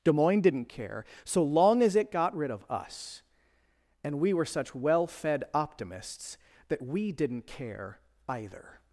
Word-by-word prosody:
Des 165 Hz, -, +7 dB
Moines 165 Hz, +7 st, +5 dB
didn't 155 Hz, -11 st, +4 dB
care, -, -, -10 dB, 0.2 s
so 180 Hz, -, +2 dB
long 180 Hz, +11 st, +6 dB
as 220 Hz, -4 st, +5 dB
it 215 Hz, 0 st, +3 dB
got 175 Hz, -1 st, +1 dB
rid 150 Hz, -3 st, -3 dB
of 100 Hz, -5 st, -8 dB
us, -, -, -8 dB, 0.8 s
and 145 Hz, -1 st, -4 dB
we 185 Hz, +5 st, +3 dB
were 165 Hz, -3 st, +2 dB
such -, -, -5 dB
well 155 Hz, +6 st, +3 dB
fed 155 Hz, -4 st, -3 dB
optimists 150 Hz, -12 st, -5 dB, 0.3 s
that -, -, -3 dB
we 185 Hz, +11 st, -3 dB
didn't 130 Hz, -, -4 dB
care -, -, -11 dB, 0.3 s
either. 105 Hz, -6 st, -10 dB
155 Hz, 160 wpm, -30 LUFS, 140-185 Hz, 0.8 s, Des